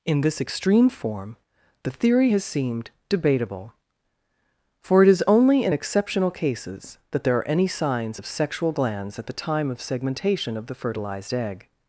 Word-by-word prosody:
In 155 -3 +1
this 155 +1 0
extreme 225 +7 +4
form, 110 - -8 0.5
the 130 - -4
theory 240 - +3
has 200 -3 +2
seemed 120 -5 -4 0.2
debatable, 120 - -1 1.1
for 190 +1 +6
it 195 - +8
is 190 - +6
only 255 +5 +6
in - - +1
exceptional 190 +4 0
cases 120 - -6
that - - -3
there 125 -2 +2
are 120 - -3
any 175 +6 +2
signs 120 - -3
of 100 - -12
sexual 160 +2 -2
glands 105 -7 -4
at 115 - -10
the 130 - -8
time 155 -1 -3
of 125 - -9
segmentation 135 - -3
of 110 +2 -9
the 130 - -9
fertilized 105 -4 -7
egg. 110 -7 -5
135 Hz, 165 wpm, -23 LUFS, 115-185 Hz, 1.1 s, it